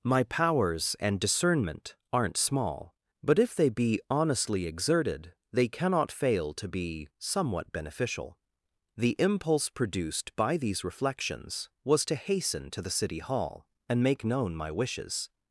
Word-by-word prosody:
My 130 +1 +4
powers 125 - +2
and 100 -2 0
discernment 110 - +2 0.2
aren't - - +1
small, - - +1 0.3
but 150 - +4
if 235 0 +4
they 160 -7 +6
be 115 -2 +1
honestly 130 - +1
exerted 85 - 0 0.2
they 125 -1 +4
cannot 165 +5 +1
fail 75 - 0
to 100 - -8
be 85 -4 -6
somewhat - - -2
beneficial. - - -5 0.6
The 120 +2 +2
impulse 165 -5 +3
produced 95 - -3
by 170 - +2
these 105 - -2
reflections 135 +9 -4 0.2
was 150 +3 +5
to 160 - +1
hasten 180 - -1
to - - -6
the - - -8
City - - 0
Hall, - - -4 0.2
and 120 0 +2
make 135 -2 +2
known 120 -6 0
my 80 -1 -6
wishes. 120 +8 -3
120 Hz, 145 wpm, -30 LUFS, 90-155 Hz, 0.6 s, they